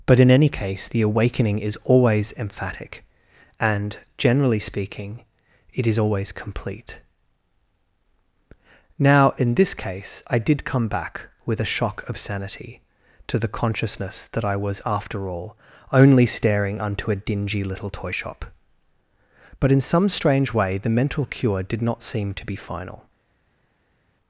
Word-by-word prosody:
But 130 -1 +6
in 125 0 +8
any 145 +4 +7
case 95 -6 -2
the 115 - -2
awakening 110 0 +1
is 105 0 -4
always 115 -5 +4
emphatic 105 -5 -9 0.5
and, 105 -1 -1 0.2
generally 125 -3 +3
speaking, 105 +3 -4 0.5
it 130 - -3
is 115 -1 +1
always 105 -2 0
complete. - - -12 2.0
Now, 140 -1 +6
in 120 -2 0
this 195 +5 +6
case, 95 +1 -7
I 120 - 0
did 145 +5 0
come 125 -4 -2
back - - -7 0.2
with - - -3
a - - 0
shock - - -3
of - - -7
sanity 100 -1 -2 0.5
to 120 - -2
the 115 - -2
consciousness 110 -2 -3
that 115 - -4
I 100 -1 -1
was, 100 0 -4
after 105 -3 -5
all, 90 -1 -10 0.3
only 130 -2 +8
staring 105 -3 +3
unto 105 +1 -4
a - - +1
dingy 100 0 -4
little 95 +1 -8
toy 95 -2 -9
shop; - - -6 1.2
but 135 - +3
in 135 0 +5
some 170 +9 +4
strange 135 -8 +3
way 95 -4 0
the 100 - -5
mental 135 +5 0
cure 100 -6 -3
did 110 +4 -6
not 115 0 -3
seem 100 -3 -1
to 90 - -11
be 100 - -8
final. - - -12
110 Hz, 145 wpm, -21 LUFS, 100-125 Hz, 2.0 s, in